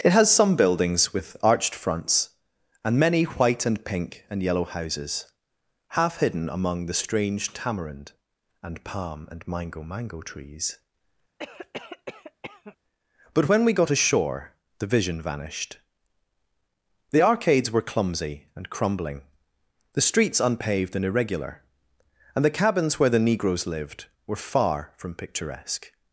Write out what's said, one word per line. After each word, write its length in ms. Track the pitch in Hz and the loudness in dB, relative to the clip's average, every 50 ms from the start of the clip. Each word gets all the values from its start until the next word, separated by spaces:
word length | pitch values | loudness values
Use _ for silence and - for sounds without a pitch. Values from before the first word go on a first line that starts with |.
| - | -2
It 100 | 185 175 | 2 4
has 200 | 226 220 208 - | 4 6 6 6
some 220 | - 214 196 185 | 4 4 4 6
buildings 580 | 127 104 92 90 82 90 87 87 85 - - - | 4 4 4 4 2 2 2 2 2 0 0 0
with 240 | 95 - - - - - | -6 -6 -6 -8 0 4
arched 320 | 110 117 117 - - - | 4 4 4 0 -6 -6
fronts 560 | - - - 82 85 - - - - - - _ _ _ _ _ _ _ _ _ _ - | -4 -4 -2 -2 -2 -2 -2 0 -2 -2 -4 _ _ _ _ _ _ _ _ _ _ -2
and 140 | 110 113 | 0 2
many 240 | 131 156 165 170 165 | 4 4 4 4 2
white 460 | 165 - - - 127 120 123 120 - | 0 0 2 2 4 4 4 2 0
and 180 | 120 110 104 - | 0 0 -2 -2
pink 400 | - 104 90 87 - - - _ _ | -4 -2 -2 -2 -4 -8 -18 _ _
and 100 | 101 98 | -4 -2
yellow 220 | 92 90 87 90 87 | 0 2 2 2 0
houses, 680 | - - 87 82 80 - 76 73 73 - - - _ _ _ _ _ _ _ _ _ _ _ _ _ | -2 -4 -6 -4 -4 -6 -6 -6 -6 -8 -8 -8 _ _ _ _ _ _ _ _ _ _ _ _ _
half 320 | - - 165 165 - - | 0 0 0 0 2 2
hidden 280 | 151 120 - 82 82 78 | 0 2 2 0 -4 -4
among 380 | 69 90 92 90 87 87 87 | -2 -2 0 0 0 -2 -4
the 60 | 85 87 | -2 -2
strange 600 | - - - 110 107 104 101 101 101 - - - | -4 -2 0 0 0 0 0 -2 -4 -6 -6 -8
tamarind 600 | - - 123 110 95 82 76 71 69 71 - _ _ _ _ _ _ _ _ _ _ - | -6 -4 -4 -4 -4 -6 -8 -10 -12 -16 -18 _ _ _ _ _ _ _ _ _ _ -10
and 200 | 87 85 - _ | -10 -10 -10 _
palm 440 | - - 101 92 85 76 76 78 - | -8 -8 -6 -6 -6 -8 -10 -12 -14
and 180 | - 85 - | -14 -12 -8
mango 360 | - 87 87 87 85 - 80 76 | -6 -6 -4 -6 -6 -8 -10 -10
mango 400 | 80 90 107 120 107 - 82 78 | -8 -8 -8 -8 -8 -10 -12 -12
trees, 560 | - - - 69 71 73 78 - - - _ _ _ _ _ _ _ _ _ _ _ _ _ - - - - - _ - - - - - _ _ - - - _ - _ _ - - 415 392 _ 214 _ _ _ _ _ _ _ _ _ _ _ _ _ | -12 -14 -14 -14 -14 -10 -6 -6 -8 -8 _ _ _ _ _ _ _ _ _ _ _ _ _ -14 -14 -14 -20 -20 _ -14 -16 -14 -14 -18 _ _ -16 -16 -16 _ -20 _ _ -18 -18 -18 -18 _ -20 _ _ _ _ _ _ _ _ _ _ _ _ _
but 160 | 151 156 143 | 0 4 4
when 160 | 202 220 233 | 4 4 4
we 80 | 233 214 | 4 4
got 180 | 185 170 151 | 4 4 4
ashore 600 | 143 131 - - - 107 80 71 64 69 - - _ _ _ _ _ _ | 4 2 2 4 4 2 2 0 -4 -6 -10 -14 _ _ _ _ _ _
the 80 | 104 | -2
vision 340 | 98 123 117 92 92 85 82 | 2 2 2 2 0 -4 -4
vanished. 580 | 78 82 71 71 73 80 - - - - - - _ _ _ _ _ _ _ _ _ _ _ _ _ _ _ _ _ _ _ _ _ _ _ _ _ _ | -4 -6 -6 -6 -8 -10 -10 -10 -10 -12 -12 -20 _ _ _ _ _ _ _ _ _ _ _ _ _ _ _ _ _ _ _ _ _ _ _ _ _ _
The 120 | - 151 170 | 4 4 6
arcades 500 | 214 233 226 - 175 147 131 120 107 110 | 6 4 4 4 4 4 4 4 2 0
were 180 | 113 - - | 0 0 2
clumsy 540 | - 113 101 90 85 - 82 76 73 73 _ _ _ | 0 0 0 2 0 -2 -4 -6 -6 -10 _ _ _
and 140 | - 95 - | -14 -12 -12
crumbling, 540 | - - - 98 101 90 87 73 71 69 - _ _ _ _ _ _ _ _ _ _ _ _ _ _ | -4 -2 0 0 0 0 -2 -6 -6 -8 -14 _ _ _ _ _ _ _ _ _ _ _ _ _ _
the 120 | 143 - | -2 0
streets 320 | - - 226 226 175 - - | 2 4 4 2 4 2 2
unpaved 560 | 123 123 120 113 - 110 104 95 92 90 - | 2 2 2 0 0 0 2 2 0 0 -2
and 80 | 98 95 | -2 -2
irregular, 600 | 95 98 120 120 101 95 80 67 67 - - _ _ _ _ _ _ _ _ _ _ _ _ _ _ _ | 0 0 0 0 0 -4 -4 -4 -8 -10 -14 _ _ _ _ _ _ _ _ _ _ _ _ _ _ _
and 80 | - 143 | 2 2
the 120 | 151 151 | 2 2
cabins 440 | - 190 220 196 185 165 156 - - | 4 2 2 2 2 0 0 2 2
where 100 | 143 127 | 4 4
the 140 | 117 113 113 | 6 4 4
negroes 420 | 117 117 101 - 98 90 85 - | 4 2 2 2 0 0 0 -2
lived 380 | 92 82 78 76 73 - - - _ _ _ _ | -4 -4 -4 -6 -8 -10 -18 -20 _ _ _ _
were 160 | - 107 - - | -8 -8 -8 -8
far 500 | - - 131 120 87 78 73 73 - _ | -2 0 0 2 2 0 -2 -6 -12 _
from 180 | _ - 90 85 | _ -12 -10 -8
picturesque. 800 | - - - _ - 85 76 67 - - - - - - - _ _ _ _ | -10 -12 -10 _ -8 -8 -8 -10 -10 -10 -10 -10 -10 -12 -18 _ _ _ _